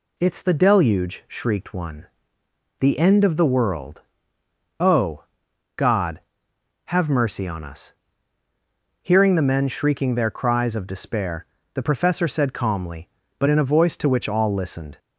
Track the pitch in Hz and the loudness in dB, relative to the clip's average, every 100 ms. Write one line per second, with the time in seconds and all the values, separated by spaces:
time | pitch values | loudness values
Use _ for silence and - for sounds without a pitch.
0 | _ _ 175 - - 151 190 208 135 98 | _ _ -2 0 -2 4 4 6 6 2
1 | 90 - _ - 120 104 - 92 85 76 | 0 -6 _ -6 -2 -2 -4 -8 -8 -10
2 | - _ _ _ _ _ _ _ 139 - | -16 _ _ _ _ _ _ _ 0 2
3 | 175 202 196 156 156 127 110 80 67 - | 4 4 2 2 2 2 0 -4 -8 -16
4 | _ _ _ _ _ _ _ _ 185 156 | _ _ _ _ _ _ _ _ 2 2
5 | 92 73 _ _ _ _ _ - 131 110 | 0 -6 _ _ _ _ _ -2 0 2
6 | 87 82 _ _ _ _ _ _ - 180 | -2 -6 _ _ _ _ _ _ -4 -2
7 | 156 131 117 - 92 82 73 71 - _ | 0 0 0 -2 -6 -8 -12 -14 -18 _
8 | _ _ _ _ _ _ _ _ _ _ | _ _ _ _ _ _ _ _ _ _
9 | - 180 196 175 139 135 139 - 147 139 | 2 4 4 4 2 0 -2 -2 -2 0
10 | 131 120 113 - 123 120 120 107 95 95 | -2 0 -2 -2 -2 0 -2 -4 -6 -8
11 | - 110 92 82 - _ _ - - 139 | -6 -4 -4 -6 -10 _ _ -6 -4 0
12 | 180 175 165 - 139 - 117 98 90 82 | 0 0 -2 -2 -4 -2 -4 -2 -6 -10
13 | - _ _ _ 143 151 131 151 170 - | -14 _ _ _ 0 2 2 2 2 0
14 | 143 127 - 110 107 98 90 - 76 73 | 0 0 -2 -2 -2 -2 -4 -8 -12 -16
15 | _ | _